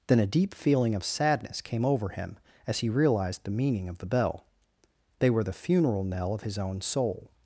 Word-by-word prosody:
Then 125 -3 +7
a 110 - +4
deep 170 - +1
feeling 135 -7 +2
of 95 - -4
sadness 150 - 0
came 120 +1 -3
over 130 -8 +1
him - - -9 0.3
as - - -1
he 115 - -1
realized 110 -8 +2
the 100 - -6
meaning 115 -4 -1
of 90 0 -11
the - - -10
bell. 120 +6 0 0.7
They 130 - +5
were 115 -2 +3
the 95 -2 -5
funeral 155 - +2
knell 90 +1 -3
of 110 - -6
his 105 -3 -6
own 95 -1 -4
soul. - - -2
110 Hz, 210 wpm, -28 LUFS, 95-135 Hz, 0.7 s, Then